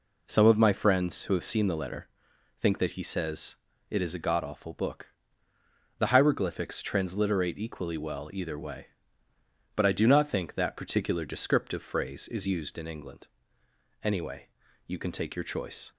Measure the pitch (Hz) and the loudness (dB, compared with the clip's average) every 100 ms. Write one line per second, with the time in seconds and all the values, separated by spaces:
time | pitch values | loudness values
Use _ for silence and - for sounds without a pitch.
0 | _ _ - - 107 107 110 98 104 92 | _ _ 0 6 6 8 4 4 4 4
1 | 90 - - 92 - 107 104 80 69 - | 2 -2 0 0 2 2 2 0 -4 -8
2 | - _ _ _ _ _ 104 95 87 - | -12 _ _ _ _ _ 0 2 -2 -2
3 | 87 92 80 78 - - _ _ _ 98 | -2 -2 -2 -4 -8 -10 _ _ _ -4
4 | 90 87 85 85 73 - 85 80 90 65 | -2 -2 0 0 -2 -10 -12 -4 -6 -6
5 | - _ _ _ _ _ _ _ _ _ | -18 _ _ _ _ _ _ _ _ _
6 | 110 127 147 - 92 - 85 - - 101 | 4 6 6 2 -2 -2 -6 -6 -2 -2
7 | 95 92 104 98 90 76 113 - 85 82 | 0 0 2 2 0 -2 -8 -6 -4 -4
8 | 76 71 71 95 82 73 76 71 - _ | -4 -6 -6 -6 -6 -6 -8 -10 -14 _
9 | _ _ _ _ _ _ _ - 98 98 | _ _ _ _ _ _ _ 0 2 4
10 | 113 143 147 98 85 - 90 - 98 - | 6 6 4 -2 -2 -2 -2 -4 -2 0
11 | - 87 78 78 - 135 - 87 - 82 | 2 -2 -2 -6 0 0 0 -8 -4 -4
12 | 67 67 - 110 95 90 76 - 80 78 | -4 -6 -6 -4 -2 -2 -4 -8 -8 -8
13 | 69 - - _ _ _ _ _ _ _ | -12 -16 -20 _ _ _ _ _ _ _
14 | 107 98 76 67 - _ _ _ - 87 | -2 -2 -4 -10 -16 _ _ _ -10 -6
15 | 90 78 80 - 82 80 64 - - | -4 -4 -6 -4 -4 -6 -6 -8 -10